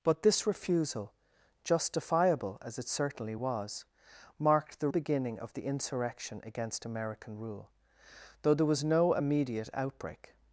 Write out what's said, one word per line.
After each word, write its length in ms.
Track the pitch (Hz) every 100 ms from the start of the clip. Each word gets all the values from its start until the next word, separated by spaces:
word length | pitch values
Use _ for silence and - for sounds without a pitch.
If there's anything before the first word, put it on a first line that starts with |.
But 200 | - 156
this 240 | 214 - 214
refusal, 640 | - - 170 151 117 101 _ _ _ _ _
justifiable 920 | - 165 - 160 - 165 180 147 104 98
as 180 | - 120
it 80 | 120
certainly 480 | - 143 - 110
was, 500 | 110 131 117 104 - - _ - - - _
marked 420 | 151 151 - -
the 80 | 147
beginning 520 | 170 147 143 127 113
of 140 | 113
the 120 | 127
insurrection 760 | 139 139 - 127 120 - - 107
against 400 | 113 107 113 -
American 520 | 117 113 110 107 - 107
rule, 340 | 113 101 104 _ _ _ - - - -
though 120 | 151
there 140 | 151 151
was 160 | 147
no 280 | 151 160 175
immediate 540 | - 143 147 131 110 113
outbreak. 600 | - 135 - - - - _ _